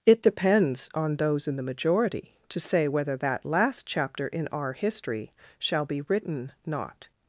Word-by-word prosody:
It 225 +1 +9
depends 190 - +4
on 155 -1 0
those 150 -1 +1
in 145 -2 -2
the 135 - -4
majority 165 - 0 0.2
to 175 - -2
say 165 -2 +2
whether 145 -1 0
that 130 -1 -2
last 215 - +2
chapter 140 -3 -2
in 160 0 -4
our 140 -3 -4
history 170 - -3 0.3
shall 150 -1 +1
be 145 0 -4
written 150 - -2
not. 150 -3 -7
150 Hz, 165 wpm, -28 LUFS, 140-190 Hz, 0.3 s, It